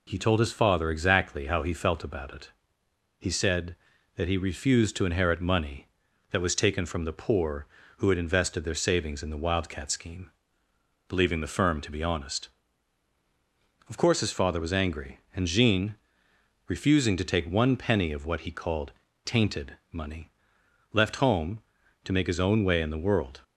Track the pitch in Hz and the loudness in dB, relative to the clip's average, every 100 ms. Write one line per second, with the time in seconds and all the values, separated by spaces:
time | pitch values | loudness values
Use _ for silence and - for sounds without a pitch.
0 | - 95 117 110 113 - 110 87 80 80 | -8 0 2 4 2 4 4 4 0 0
1 | 90 95 87 76 71 85 80 85 95 82 | 4 4 4 -8 -2 -2 -2 -2 -2 -2
2 | 76 - - - - _ _ _ _ _ | -6 -10 -12 -16 -20 _ _ _ _ _
3 | _ _ 92 - 104 90 85 87 _ _ | _ _ -4 0 0 0 -4 -14 _ _
4 | _ - 87 95 95 92 135 123 107 - | _ -6 -2 0 -2 -2 2 4 4 0
5 | 95 87 90 85 87 92 73 69 _ _ | -2 2 2 2 2 0 0 -10 _ _
6 | _ _ _ 98 87 - 104 98 85 90 | _ _ _ -2 0 2 0 0 -4 -4
7 | 80 - - 101 80 73 - - - _ | -6 -6 0 0 0 -6 -12 -20 -20 _
8 | 101 90 82 92 87 90 80 82 - 90 | 0 0 2 2 2 -4 -6 -2 0 0
9 | 78 73 78 76 85 85 82 - 73 - | -2 -8 -8 -4 -2 -2 -2 -12 -8 -8
10 | 87 87 92 _ _ _ _ _ _ _ | -10 -16 -18 _ _ _ _ _ _ _
11 | _ 92 87 82 76 - 90 76 - 76 | _ 2 2 2 -4 0 2 0 -6 -6
12 | 85 82 69 - - _ _ _ _ _ | -4 -4 -6 -10 -12 _ _ _ _ _
13 | _ _ _ _ _ _ _ _ _ 117 | _ _ _ _ _ _ _ _ _ 2
14 | 175 160 107 - 92 85 82 95 95 76 | 2 2 -2 0 0 0 0 0 0 -2
15 | 67 - _ - 90 92 123 92 104 104 | -12 -18 _ -4 0 4 4 4 -2 -8
16 | _ _ _ _ _ _ - 87 143 147 | _ _ _ _ _ _ -8 -2 2 4
17 | 120 90 90 92 82 95 127 123 - 107 | 4 0 0 0 2 2 2 2 0 0
18 | 85 73 76 82 85 - 87 80 71 _ | 0 -4 -4 -4 -6 -8 -4 -4 -6 _
19 | _ _ - 117 104 - 67 - _ 82 | _ _ -2 2 2 0 -10 -16 _ -10
20 | 76 78 78 _ _ _ _ _ _ 104 | -10 -12 -16 _ _ _ _ _ _ 2
21 | 110 - 135 90 78 110 _ _ _ _ | 2 2 2 2 0 -8 _ _ _ _
22 | - 95 92 87 92 110 95 85 78 78 | -2 -2 0 0 2 2 2 2 0 -4
23 | 92 98 65 - _ | 0 0 -2 -14 _